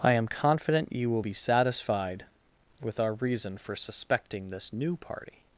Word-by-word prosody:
I 125 - +8
am 115 -1 +3
confident 155 +4 +3
you 120 -1 0
will 115 -1 +2
be 105 -2 -5
satisfied 120 -6 +2 0.6
with 110 0 -6
our 110 -1 +2
reason 110 -5 -2
for - - -8
suspecting 95 -3 -1
this 95 +1 -6
new 145 +11 -2
party." 165 - -12
115 Hz, 160 wpm, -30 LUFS, 105-125 Hz, 0.6 s, I